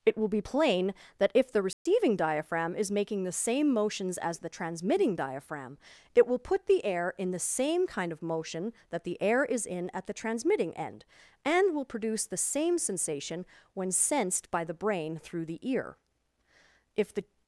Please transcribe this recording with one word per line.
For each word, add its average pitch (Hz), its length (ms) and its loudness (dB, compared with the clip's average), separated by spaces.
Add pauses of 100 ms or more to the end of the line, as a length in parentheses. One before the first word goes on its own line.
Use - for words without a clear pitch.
It - 140 4
will 214 100 0
be 208 140 0
plain 202 540 2 (240)
that 196 180 2
if 254 160 4
the 208 100 2
receiving 320 540 2
diaphragm 165 600 -2
is 202 160 -2
making 202 340 -2
the 180 80 -4
same 277 400 2
motions 208 440 0
as 170 220 -4
the 165 100 -10
transmitting 190 680 0
diaphragm, 139 640 -8 (380)
it 240 120 10
will 247 120 0
put - 280 -2
the 381 180 4
air 180 320 0
in 185 140 -2
the 180 80 -4
same 320 460 0
kind 180 280 -4
of 156 100 -10
motion 165 500 -4 (180)
that 170 120 -4
the - 180 -6
air 233 240 4
is 226 220 -2
in 180 260 -6
at 190 140 -6
the 208 60 -8
transmitting 226 640 0
end, 107 260 -8 (400)
and 349 320 4
will 277 100 -2
produce 220 400 -4
the 180 120 -6
same 330 420 0
sensation 160 640 -4 (280)
when 185 180 -2
sensed 196 600 0
by 170 120 0
the 165 100 -6
brain 165 480 -2
through 165 240 -6
the 165 180 -8
ear. 220 340 -2 (960)
If - 180 0
the 196 120 -4 (220)